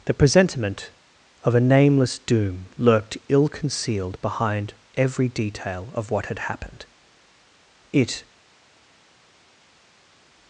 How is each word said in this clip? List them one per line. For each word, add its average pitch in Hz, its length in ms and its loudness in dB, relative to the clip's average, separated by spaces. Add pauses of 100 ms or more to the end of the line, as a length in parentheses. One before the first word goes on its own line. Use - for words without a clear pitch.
The 135 100 -2
presentiment 139 760 0 (500)
of 120 100 2
a 120 80 4
nameless 135 560 4
doom 95 600 -2
lurked 113 400 2 (100)
ill 139 220 2
concealed 101 720 -6
behind 104 540 -4 (200)
every 131 320 0
detail 104 680 -6
of 107 160 -8
what 101 180 -4
had 101 120 -10
happened. - 460 -12 (1040)
It - 320 0 (2250)